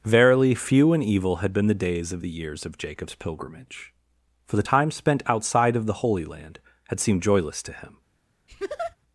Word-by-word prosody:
Verily, 125 +3 +6
few 140 +7 +4
and 160 -3 +1
evil 95 -5 0
had 100 -1 -3
been 100 +1 +1
the 105 - +3
days 85 -3 -4
of 90 -2 -9
the 90 - -7
years 80 -2 -10
of - - -12
Jacob's - - -10
pilgrimage, 80 -5 -13 0.5
for - - -5
the 105 - +1
time 140 +7 +2
spent 150 -2 0
outside 120 +1 +2
of 110 -2 -2
the 105 -2 -4
Holy 105 -10 -1
Land 80 -1 -17 0.3
had - - -6
seemed 95 -6 +1
joyless 100 -6 0
to - - -13
him. - - -18
105 Hz, 185 wpm, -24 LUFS, 90-120 Hz, 0.5 s, Verily